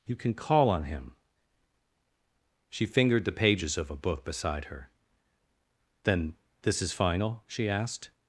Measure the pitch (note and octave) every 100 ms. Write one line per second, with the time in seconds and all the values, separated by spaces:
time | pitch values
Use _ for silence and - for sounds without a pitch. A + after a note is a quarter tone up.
0 | - B2 A#2+ A2 - D#3 C3 F2 D2 C#2+
1 | A#1+ _ _ _ _ _ _ _ _ _
2 | _ _ _ _ _ _ _ - A2 -
3 | B2+ A#2 G2 F2 G#2+ G2+ D#2+ F2 D2 C#2+
4 | F#2 E2 - - E2 D2+ - C#2+ C#2 _
5 | _ _ _ _ _ _ _ _ _ _
6 | A2 F2+ D#2+ - _ _ - G2 F#2 -
7 | F#2 F2 G#2+ A#2 _ - G#2+ G2+ A#2 -
8 | - _